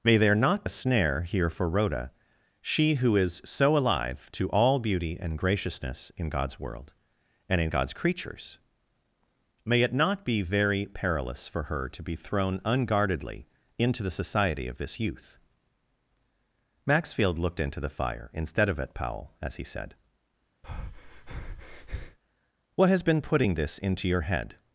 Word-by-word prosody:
May 115 Hz, -1 st, +8 dB
there 105 Hz, -1 st, +6 dB
not 200 Hz, -, +3 dB
a -, -, -3 dB
snare 95 Hz, -, +2 dB
here 85 Hz, -1 st, 0 dB
for 85 Hz, +1 st, -2 dB
Rhoda? 95 Hz, -, -1 dB, 0.5 s
She 155 Hz, 0 st, +3 dB
who 125 Hz, -6 st, +3 dB
is 90 Hz, -2 st, +1 dB
so 145 Hz, +2 st, +4 dB
alive 65 Hz, -, 0 dB
to 95 Hz, -, -2 dB
all 125 Hz, +7 st, +4 dB
beauty 90 Hz, -7 st, -2 dB
and 80 Hz, -3 st, -5 dB
graciousness 95 Hz, -8 st, -2 dB
in 80 Hz, -3 st, -5 dB
God's 70 Hz, -1 st, -3 dB
world, 65 Hz, +5 st, -11 dB, 0.6 s
and 90 Hz, -3 st, +3 dB
in 80 Hz, -, 0 dB
God's 65 Hz, -5 st, -1 dB
creatures 175 Hz, +1 st, -4 dB, 1.1 s
may 120 Hz, +1 st, +5 dB
it 125 Hz, 0 st, +2 dB
not 195 Hz, +8 st, +2 dB
be 110 Hz, -4 st, +1 dB
very 100 Hz, +2 st, +1 dB
perilous 80 Hz, -11 st, -3 dB
for -, -, -4 dB
her -, -, -5 dB
to -, -, -11 dB
be 85 Hz, -, -6 dB
thrown 95 Hz, +2 st, -2 dB
unguardedly 105 Hz, -, 0 dB, 0.3 s
into 120 Hz, -1 st, +1 dB
the 95 Hz, -, -2 dB
society 70 Hz, -4 st, +1 dB
of 65 Hz, -, -9 dB
this -, -, -4 dB
youth?" -, -, -6 dB, 1.5 s
Maxfield 130 Hz, -, +2 dB
looked 85 Hz, 0 st, -3 dB
into 70 Hz, -3 st, -3 dB
the -, -, -4 dB
fire -, -, -5 dB
instead 80 Hz, +6 st, +1 dB
of 90 Hz, -8 st, -2 dB
at 65 Hz, -, -7 dB
Powell, -, -, -7 dB
as -, -, -5 dB
he -, -, -9 dB
said, -, -, -6 dB, 2.8 s
"What 190 Hz, 0 st, +7 dB
has 190 Hz, -1 st, +5 dB
been 165 Hz, -3 st, +3 dB
putting 130 Hz, -, +2 dB
this 75 Hz, -1 st, +1 dB
into 95 Hz, -1 st, -2 dB
your 90 Hz, 0 st, +2 dB
head?" -, -, -3 dB
95 Hz, 155 wpm, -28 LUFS, 80-120 Hz, 2.8 s, May